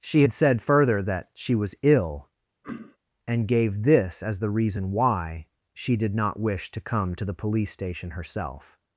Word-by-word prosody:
She 150 -3 +4
had 140 -5 +6
said 130 -5 +3
further 140 -8 +4
that 95 -2 -5
she 125 - -2
was 105 -4 -1
ill, 80 - +3 1.0
and 120 -2 -1
gave 110 -3 +1
this 105 - +4
as 105 -1 -4
the 110 - -2
reason 105 -3 -1
why 90 -9 0 0.3
she 120 - -1
did 110 -2 -2
not 105 -2 -1
wish 105 -5 -3
to - - -9
come 95 -6 -3
to 100 - -6
the 100 - -5
police 105 +2 -2
station 90 -2 -7
herself. 85 -1 -9
105 Hz, 175 wpm, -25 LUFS, 95-115 Hz, 1.0 s, had